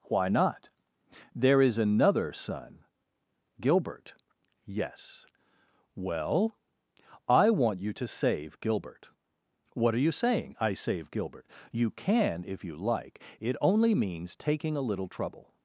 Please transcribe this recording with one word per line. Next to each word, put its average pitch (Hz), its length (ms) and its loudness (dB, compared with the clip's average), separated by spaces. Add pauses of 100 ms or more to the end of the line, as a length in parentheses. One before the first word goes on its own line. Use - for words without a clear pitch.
"Why 95 260 0
not?" 147 400 0 (680)
"There 131 260 6
is 123 160 4
another 107 560 4
son." 65 520 -10 (720)
"Gilbert." 139 560 -2 (500)
"Yes." - 600 -8 (720)
"Well?" 92 640 -2 (680)
"I 156 220 6
want 120 300 2
you 101 140 -4
to 123 140 -6
save 80 520 -2
Gilbert." - 500 -4 (640)
"What 117 220 2
are 117 40 0
you 151 120 2
saying? 220 480 -2
I 110 140 0
save 92 380 -4
Gilbert!" 90 340 -6 (260)
"You 117 200 0
can, 117 540 0
if 95 180 -8
you 82 120 -8
like; 90 460 -4 (180)
it 120 220 -2
only 214 340 4
means 90 400 -2
taking 151 420 -2
a 143 40 -2
little 95 260 -2
trouble." - 460 -10 (120)